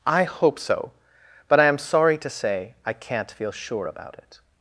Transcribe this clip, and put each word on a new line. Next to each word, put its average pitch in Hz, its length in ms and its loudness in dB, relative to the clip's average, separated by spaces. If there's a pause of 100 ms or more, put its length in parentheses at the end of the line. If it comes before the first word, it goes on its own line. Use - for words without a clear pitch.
"I 170 180 2
hope 165 360 0
so; - 320 -2 (560)
but 143 120 6
I 151 60 6
am 143 120 4
sorry 160 420 2
to 143 100 -8
say 101 440 -4 (120)
I 113 80 -4
can't 110 380 -8
feel 107 220 -8
sure 98 380 -8
about - 320 -14
it." - 220 -20 (200)